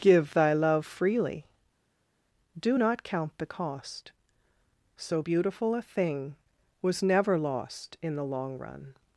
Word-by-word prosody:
Give 175 -7 +7
thy 155 -2 +6
love 155 0 +3
freely; 185 -3 -1 1.1
do 240 +9 +2
not 230 0 +2
count 160 -5 -4
the 160 - -5
cost; 145 -5 -8 0.8
So 165 -2 -3
beautiful 180 +8 0
a 240 - -3
thing 145 -9 -3 0.4
was 185 0 0
never 190 0 +4
lost 140 -6 -5
In 160 -3 -4
the 145 - -4
long 130 -1 -5
run. 135 -1 -14
165 Hz, 130 wpm, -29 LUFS, 150-190 Hz, 1.1 s, Give